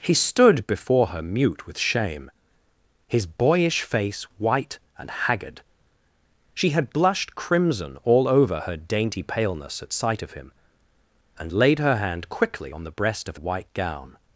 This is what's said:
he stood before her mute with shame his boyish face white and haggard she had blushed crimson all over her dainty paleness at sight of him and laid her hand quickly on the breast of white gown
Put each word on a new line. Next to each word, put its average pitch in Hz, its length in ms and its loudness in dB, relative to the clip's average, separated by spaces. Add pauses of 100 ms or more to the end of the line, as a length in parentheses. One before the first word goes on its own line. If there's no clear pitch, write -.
he 170 120 2
stood 196 500 4
before 120 420 2
her 85 140 -8
mute 98 460 0
with 85 100 -12
shame 78 540 -2 (760)
his 113 200 0
boyish 160 560 2
face 104 420 -4 (140)
white 113 400 0 (180)
and - 140 -14
haggard 95 500 -4 (920)
she 180 160 2
had 151 220 -2
blushed 185 420 0
crimson 113 680 0
all 123 240 4
over 131 340 4
her 87 160 -6
dainty 107 440 -2
paleness 87 600 -4
at - 100 -10
sight 113 300 -2
of 80 100 -12
him 67 200 -16 (840)
and 82 160 -8
laid 131 240 4
her 143 200 2
hand 90 320 -4
quickly - 440 -4
on 80 140 -12
the 78 100 -12
breast 107 340 -2
of - 100 -12
white 90 400 -6
gown 76 440 -6 (180)